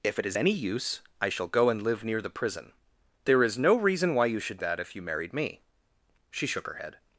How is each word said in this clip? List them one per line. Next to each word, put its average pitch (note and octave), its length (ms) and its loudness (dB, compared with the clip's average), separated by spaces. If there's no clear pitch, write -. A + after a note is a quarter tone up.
If G#2 140 0
it G2+ 80 -2
is F#2+ 120 -2
any C3+ 160 4
use B2 500 -4
I G2+ 80 0
shall F2+ 180 -4
go A#2+ 220 4
and A2 120 0
live A2 220 -2
near A2 180 -2
the G2+ 80 -8
prison.' - 440 -6
'There C3 180 6
is A2+ 160 2
no E3 160 4
reason F#3 400 2
why A#2+ 120 4
you A2+ 120 0
should G2 220 -8
that F2 220 -4
if - 160 -10
you G2 60 -10
married E2+ 320 -6
me.' C#3 280 -6
She - 180 -6
shook - 200 -6
her D#2+ 80 -10
head. D#2 220 -12